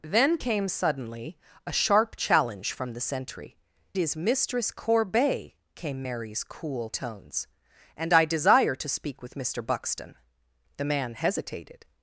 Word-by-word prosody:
Then 240 - +4
came 215 -8 -1
suddenly 130 -3 -3 0.3
a - - -5
sharp 220 +1 +4
challenge 105 -5 +2
from 125 -2 -6
the 120 - -9
sentry. 130 0 -5 0.4
"Is 165 -4 +1
Mistress 240 +5 +1
Corbet," 225 +3 +1 0.2
came 135 -5 -6
Mary's 115 -4 -4
cool 125 -8 -6
tones, 110 -3 -5 0.5
"and 165 +2 -1
I 165 -1 +9
desire 155 -4 +5
to 150 - -6
speak 140 -1 -4
with 125 - -12
Mister 125 -3 -3
Buxton." - - -3 0.6
The 140 - -3
man 140 -5 -1
hesitated. 460 - -4
150 Hz, 135 wpm, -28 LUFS, 125-205 Hz, 0.6 s, I